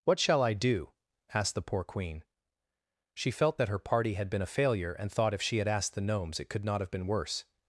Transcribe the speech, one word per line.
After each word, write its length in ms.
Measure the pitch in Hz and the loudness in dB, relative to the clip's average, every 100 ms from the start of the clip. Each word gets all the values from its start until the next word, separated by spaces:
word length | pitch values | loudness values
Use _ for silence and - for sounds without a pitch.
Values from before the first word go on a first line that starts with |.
"What 160 | - 185 | 2 2
shall 220 | - 151 | 4 4
I 120 | 120 | 4
do?" 380 | 104 127 104 - _ _ _ _ | 2 2 2 -2 _ _ _ _
asked 220 | 107 101 | 0 0
the 60 | - | -2
poor 220 | - 98 | -2 -4
Queen. 400 | - 107 87 78 - _ _ _ _ _ _ _ _ | -2 -6 -6 -8 -14 _ _ _ _ _ _ _ _
She 180 | - 135 | -4 -4
felt 280 | - 151 156 | 2 0 2
that 100 | 113 | -2
her 100 | 101 | -2
party 360 | - 117 113 | 0 2 2
had 160 | 95 98 | -2 -2
been 120 | 101 | -2
a 40 | 92 | -2
failure 480 | - 139 107 85 | 2 2 2 -2
and 180 | - 101 | -6 -4
thought 220 | - 110 | 0 2
if 80 | 101 | 0
she 160 | - 113 | 0 0
had 100 | 104 | 2
asked 260 | 104 - | 0 -2
the 80 | - | -2
Gnomes 380 | 98 107 82 80 | -2 -2 -2 -8
it 100 | 71 | -6
could 140 | 107 | -4
not 160 | 104 104 | -2 -2
have 100 | 95 | -2
been 160 | 95 92 | -4 -2
worse. 380 | 104 78 - - _ | -2 -2 -8 -10 _